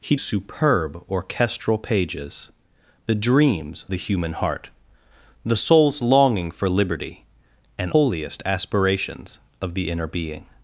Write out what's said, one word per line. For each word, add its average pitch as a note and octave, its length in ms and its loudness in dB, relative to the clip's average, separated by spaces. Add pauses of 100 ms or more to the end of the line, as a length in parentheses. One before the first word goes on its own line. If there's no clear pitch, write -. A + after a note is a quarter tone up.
He D3 140 0
superb F2+ 920 0
orchestral A2 680 -2
pages E2 720 -4 (560)
the A2+ 80 2
dreams G#2+ 720 2
the F#2+ 80 -2
human F2 380 -2
heart, - 360 -4 (760)
the A#2 120 0
soul's D3+ 460 4
longing A#2+ 480 4
for F#2+ 180 -2
liberty F2+ 560 -2 (540)
and F2 140 -4
holiest F#2+ 520 0
aspirations F#2+ 920 -2 (220)
of F2+ 140 -6
the F2 160 -2
inner E2 160 -2
being. D#2+ 400 -8 (160)